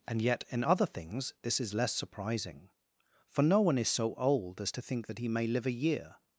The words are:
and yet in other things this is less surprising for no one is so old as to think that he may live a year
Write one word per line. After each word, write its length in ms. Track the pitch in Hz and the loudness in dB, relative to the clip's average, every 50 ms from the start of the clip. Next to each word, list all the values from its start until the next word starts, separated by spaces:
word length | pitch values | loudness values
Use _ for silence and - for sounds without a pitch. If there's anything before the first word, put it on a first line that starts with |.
| _ | _
and 140 | - 117 113 | -2 -2 0
yet 220 | 110 120 123 - - - | 2 2 0 0 -4 -6
in 140 | 127 120 | -4 -2
other 240 | 120 139 185 185 220 | 2 2 4 4 2
things 480 | - - - 80 80 95 127 131 - - _ | -2 -2 -10 -8 -6 -6 -6 -6 -6 -10 _
this 180 | - 120 - - | -4 -4 -2 -2
is 140 | 127 101 98 | -2 -2 0
less 200 | 110 123 127 - | 0 0 0 -2
surprising 760 | - - - - - 98 107 117 107 - 92 73 71 87 - _ _ _ _ _ _ _ _ _ _ _ | -6 -6 -8 -10 -8 -4 -2 -2 -2 -4 -8 -12 -14 -20 -20 _ _ _ _ _ _ _ _ _ _ _
for 160 | _ _ - | _ _ 2
no 200 | 143 160 185 214 | 4 6 6 6
one 160 | 214 180 139 | 6 4 4
is 100 | 127 113 | 4 2
so 260 | - - - 113 113 - | 0 0 0 0 0 0
old 440 | - 123 135 143 123 92 90 90 - | 2 2 4 4 4 0 -4 -6 -6
as 120 | 104 - | -6 -4
to 100 | - 127 | -4 -6
think 260 | - - 131 120 113 | -6 -4 -4 -4 -4
that 120 | - 107 110 | -6 -6 -4
he 100 | 120 117 | -2 -2
may 180 | 113 113 117 | 0 0 0
live 200 | 113 117 123 117 | 0 0 0 0
a 40 | 131 | -2
year 460 | 123 120 139 165 151 - - 78 - - _ _ _ | -2 0 0 0 0 -2 -4 -10 -18 -20 _ _ _